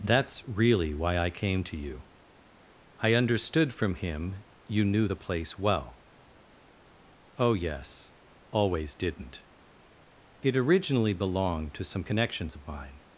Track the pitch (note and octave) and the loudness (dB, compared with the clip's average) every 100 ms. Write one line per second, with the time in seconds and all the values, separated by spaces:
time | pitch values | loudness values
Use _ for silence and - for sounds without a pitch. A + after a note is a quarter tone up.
0 | G#2 B2 C3+ - - G2+ A#2 G#2+ D#2+ D2 | 4 2 2 -8 -8 2 4 4 2 0
1 | E2+ F2 F2 - G2+ F#2+ F2+ D#2+ C#2+ B1+ | 0 2 0 0 -2 0 -2 -8 -8 -10
2 | - - - - - - - - - - | -16 -20 -20 -20 -20 -20 -20 -20 -20 -2
3 | A2 A#2 A#2+ A2+ - D#3+ D3+ - G#2 F#2 | 2 2 2 0 0 0 0 0 -2 -2
4 | F2+ D#2 F2 F#2+ - - - G#2+ G2+ G#2 | -4 -4 -6 -8 -14 -20 -4 0 2 2
5 | G#2 F#2 - F2 E2 - G2+ F2 C2+ - | 0 -2 -4 -4 -4 -2 0 0 -2 -18
6 | - - - - - - - - - - | -20 -20 -20 -20 -20 -20 -20 -20 -20 -20
7 | - - - - A#2+ G#2+ E2+ C#2 - - | -20 -20 -20 0 2 2 -2 -6 -10 -14
8 | - - - - - A2+ G2+ F2 D2+ - | -16 -20 -20 -20 -2 2 2 2 -4 -4
9 | F2+ - C2 - - - - - - - | -4 -4 -14 -16 -20 -20 -20 -20 -20 -20
10 | - - - - C3+ C3 B2+ F#3 F#3 C3 | -20 -20 -20 -2 2 2 4 4 4 2
11 | A2 F2+ G2 F#2 F#2+ D#2+ D#2 - - F#2+ | 4 2 0 2 0 0 -4 -8 -6 -6
12 | E2+ G#2 A2+ - D#2 D2+ - C#2+ C#2 C#2+ | -2 0 0 -2 -6 -8 -12 -12 -12 -18
13 | - | -20